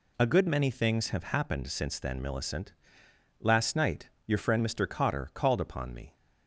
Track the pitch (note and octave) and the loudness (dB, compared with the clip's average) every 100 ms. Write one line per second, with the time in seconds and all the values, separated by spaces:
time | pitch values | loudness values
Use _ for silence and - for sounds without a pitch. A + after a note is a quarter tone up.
0 | _ - A#2+ E3 F#3 D3 C#3 - A2+ A2+ | _ 0 4 6 4 2 2 2 2 2
1 | - F#2 - C#3 D3 C#2+ C2 - C#2+ - | 0 -4 0 -2 0 -4 -4 -4 -4 -4
2 | C2+ C2 C2+ C2+ - D2+ - _ _ - | -6 -4 -4 -4 -6 -6 -8 _ _ -20
3 | - _ _ _ G#2+ A2+ - D#3 C#3 D#2 | -20 _ _ _ 2 2 2 0 0 -2
4 | - _ - G#2 - A2+ A2+ - G2 - | -12 _ -2 0 2 2 0 0 -2 0
5 | C3 C#2+ C2+ - C3+ A2+ E2 C2+ B1 A#1 | 0 0 -8 0 0 2 -2 -6 -8 -10
6 | G#1+ _ _ _ | -14 _ _ _